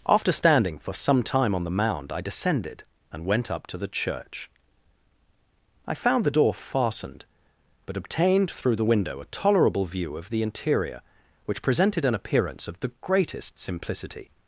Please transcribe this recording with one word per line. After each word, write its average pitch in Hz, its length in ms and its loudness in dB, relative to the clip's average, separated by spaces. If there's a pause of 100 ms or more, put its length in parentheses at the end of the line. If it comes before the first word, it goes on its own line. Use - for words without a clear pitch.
After 196 240 4
standing 113 480 4
for - 160 -8
some 135 260 2
time 120 320 0
on 90 100 0
the 85 80 -4
mound 90 400 -2
I 80 100 -4
descended, 117 640 -2 (300)
and 80 120 -8
went 107 260 0
up - 160 -6
to - 100 -10
the 95 100 -6
church. - 640 -6 (1400)
I 160 60 -4
found 240 320 2
the 147 60 4
door 123 260 4
fastened, 110 720 -4 (600)
but 95 120 -6
obtained 185 540 2
through 120 260 2
the 110 120 2
window 82 320 2
a 73 60 -12
tolerable 117 600 2
view 82 300 -4
of - 140 -10
the 110 120 0
interior, 101 580 -2 (460)
which - 160 -2
presented 147 420 2
an 120 100 2
appearance 101 540 -2
of 92 100 -10
the 123 220 -6
greatest - 580 -2
simplicity. - 720 -6 (160)